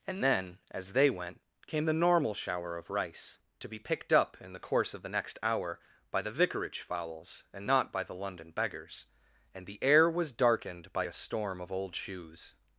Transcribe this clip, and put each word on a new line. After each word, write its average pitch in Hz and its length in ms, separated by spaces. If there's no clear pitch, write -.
And 95 160
then, 95 360
as 95 220
they 139 160
went, 90 320
came 156 180
the 160 80
normal 160 400
shower 87 440
of 85 120
rice, 98 480
to - 100
be 110 100
picked - 320
up 139 300
in 92 120
the 92 60
course - 340
of 95 100
the 95 60
next 101 340
hour 98 360
by 98 120
the 104 100
vicarage 120 500
fowls, 82 720
and 101 160
not 131 240
by 95 120
the 92 120
London 90 360
beggars, 82 540
and 92 140
the 104 160
air 156 260
was 160 240
darkened 107 600
by 92 120
a 87 100
storm 101 480
of 90 100
old 95 240
shoes. 85 600